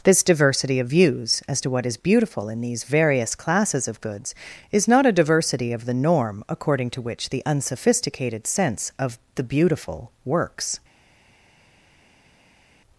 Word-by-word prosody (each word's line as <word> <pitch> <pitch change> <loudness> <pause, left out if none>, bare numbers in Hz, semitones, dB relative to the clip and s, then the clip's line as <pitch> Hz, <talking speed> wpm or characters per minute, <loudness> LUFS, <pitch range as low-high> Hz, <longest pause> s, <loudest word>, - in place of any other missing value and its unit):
This 190 -2 +7
diversity 135 -6 +3
of 125 - -2
views 135 -5 +3
as 140 -3 -1
to - - -4
what 125 -1 -2
is 120 -2 -3
beautiful 195 - +1
in 110 +2 -8
these 120 -1 -6
various 140 -4 +2
classes 165 - 0
of 115 - -10
goods 105 -2 -8 0.4
is 210 -1 +2
not 255 +4 +6
a 250 - +7
diversity 160 - +2
of 120 +1 -8
the 125 - -2
norm 125 - 0
according 140 -6 -2
to 130 - -8
which 120 -2 -7
the 130 -2 -5
unsophisticated 135 - -1
sense 195 -4 -1
of 125 -3 -5 0.2
the 140 - -3
beautiful 150 +5 -1
works. - - -2
135 Hz, 150 wpm, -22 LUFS, 120-165 Hz, 0.4 s, This